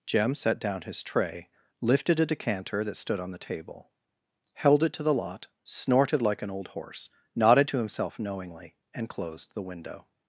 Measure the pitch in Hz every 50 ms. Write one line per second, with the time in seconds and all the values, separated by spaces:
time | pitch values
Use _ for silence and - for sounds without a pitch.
0 | _ - - 107 107 120 143 - - 113 104 - 117 104 95 92 - 98 - -
1 | - - - 123 98 82 87 87 87 _ _ _ _ _ _ _ 127 113 131 135
2 | - - 165 151 160 151 160 - - 123 104 95 92 - - 101 107 107 95 -
3 | - - 110 92 90 92 92 87 - - 95 82 80 - - - - _ _ _
4 | _ _ _ _ _ _ _ _ _ _ _ - - 151 147 143 160 156 - -
5 | 151 156 147 117 92 87 92 - - _ _ _ _ - - - - - 123 131
6 | 139 - - 131 120 104 104 - - 101 98 98 92 - - - - - - -
7 | - - _ _ _ _ _ 117 110 110 120 135 143 - - 127 113 104 - -
8 | 104 - - - 110 101 98 95 92 90 82 82 87 82 _ _ _ _ - 123
9 | 113 110 - - 87 82 80 80 - - _ 110 95 92 90 85 80 - 78 -
10 | - _ _ _ _